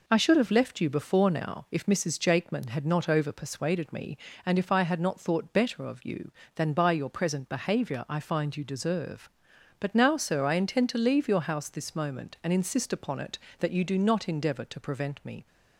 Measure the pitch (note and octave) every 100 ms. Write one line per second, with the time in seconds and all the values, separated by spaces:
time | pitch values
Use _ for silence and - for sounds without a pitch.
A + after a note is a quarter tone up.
0 | _ A3 - D#4+ A3+ G#3+ B3+ - D#3 C3+
1 | - F#3+ G3 C#3+ A2 - - E3+ - G3
2 | E3+ - - E3+ - D3 C3 C3+ D3 E3+
3 | E3 D#3 C#3+ - D3 - D3 F3+ D3+ -
4 | - C#3+ - - - F3+ F#3 F#3+ E3+ F3
5 | F3+ - - E3 D3+ F#3 A#3+ - C3 A#2+
6 | - - - - - - D#3 C#3+ F3 E3
7 | C3+ - F3 D3 C3 C3 - A3+ A#3 C3
8 | - D3+ - D#3+ D3 D3 C3+ C3+ E3 F3+
9 | C3 F#2+ - _ _ - _ _ G3 A3
10 | B3+ D#4 - D3+ C#3 E3+ F#3+ - B3 A#3
11 | A#3 C#4+ C#4+ F#3+ D3 D3+ - - - E3
12 | D3 B2+ A#2 - E3 F#3 F3+ C4+ - -
13 | - C3+ C#3 - - - - F3+ F3+ F#3+
14 | G3+ A3 - D#3 D3+ B2+ A2+ - - B2+
15 | C#3+ C#3+ B2 A2+ - _ _